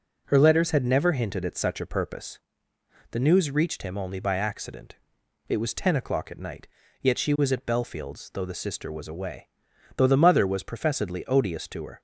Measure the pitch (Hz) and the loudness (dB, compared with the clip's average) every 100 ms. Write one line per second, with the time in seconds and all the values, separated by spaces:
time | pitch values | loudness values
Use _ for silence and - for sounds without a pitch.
0 | _ _ - 139 151 160 165 151 123 131 | _ _ 2 6 6 6 2 0 2 2
1 | 175 139 107 92 87 - 95 - 87 98 | 2 0 -2 -2 -4 -2 -4 -4 -4 -2
2 | 87 - - - _ _ _ _ _ _ | -2 -6 -14 -18 _ _ _ _ _ _
3 | _ 120 139 185 151 143 165 - 92 98 | _ -2 4 4 2 -2 -2 -4 -6 -6
4 | 95 95 98 95 104 - - - - - | -6 -4 -2 -2 -2 -6 -12 -14 -18 -20
5 | _ _ _ _ _ 113 117 - 190 147 | _ _ _ _ _ -2 -2 -2 0 0
6 | - 85 - - 90 69 - _ _ _ | 0 -4 -4 -10 -10 -10 -18 _ _ _
7 | 131 123 - 147 139 127 - 120 120 82 | 0 0 0 2 2 0 0 -2 -2 -8
8 | 69 90 - - 92 87 104 - 82 78 | -8 -10 -8 -6 -6 -4 -6 -6 -8 -8
9 | 73 82 95 71 _ _ _ _ _ - | -8 -8 -8 -8 _ _ _ _ _ 2
10 | 131 135 170 151 98 95 - 113 156 139 | 4 8 6 6 2 0 -4 -4 -2 -2
11 | 90 90 - 135 110 80 - 87 71 60 | -4 -4 2 2 2 -4 -8 -8 -10 -12